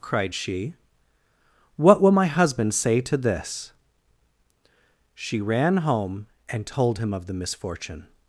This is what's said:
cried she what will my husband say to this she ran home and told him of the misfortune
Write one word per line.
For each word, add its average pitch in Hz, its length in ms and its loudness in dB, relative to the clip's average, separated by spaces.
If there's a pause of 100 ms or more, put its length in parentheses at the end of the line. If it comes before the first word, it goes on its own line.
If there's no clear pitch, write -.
cried 98 340 -4
she 101 420 -6 (1000)
what 180 260 8
will 196 100 8
my 190 140 4
husband 139 480 0
say 120 280 2
to 147 140 -2
this - 560 -4 (1400)
she - 260 -6
ran 127 380 2
home 107 500 -2 (220)
and 110 160 -6
told 120 320 0
him 107 160 -2
of 90 120 -6
the 95 80 -8
misfortune 87 760 -10 (180)